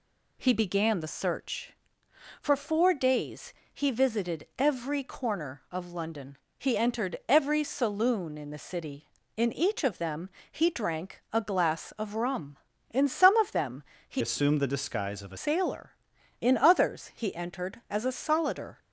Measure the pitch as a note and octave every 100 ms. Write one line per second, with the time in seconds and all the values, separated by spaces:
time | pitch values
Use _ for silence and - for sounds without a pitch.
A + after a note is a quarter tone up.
0 | _ _ _ _ C4 A3 G3+ G3 A3 G3+
1 | D#3 - F#3 D3+ - - - _ _ _
2 | _ _ - - - C#4+ - D#4+ F4+ D4
3 | C4 B3+ C#3+ A#2 - _ _ - C#4 A#3
4 | C4 G#3+ F3+ D#3+ - - C#4+ B3+ A#3+ C#4+
5 | C4 - B3 G3 C#3 C3 _ F3+ F3+ F3
6 | E3 D3+ C3+ C#3 _ _ C4+ A3 A#3+ A#3+
7 | F#3 F#3 - D4 C#4 D4+ D4 - A3 G3+
8 | A#3+ A3 E3+ D3+ D3 D3 - F3+ D#3 C#3+
9 | _ _ _ - A#3 - F4+ A4 D4+ -
10 | E3 D3+ F#3 - - - E4 E4+ G3 D#3+
11 | F#3 - _ A3+ G#3 F#3 E3+ D#3+ - -
12 | G#3 G#3+ A#3+ C4 C#3+ C#3+ _ _ _ B3
13 | C#4 - F#4 A4 G4 F3 C3+ B2+ - -
14 | _ - A2+ - C#3+ D3 C#3 C3+ - A2+
15 | G2+ G2+ F#2+ F#2+ - E4 F4+ - - _
16 | _ _ _ _ A#3+ C4 D4 F4+ F3+ F#2
17 | - - A3+ E3+ F3 - F#3 A3+ _ G#3
18 | A#3+ - - D#4 D4+ E3+ G#2 - _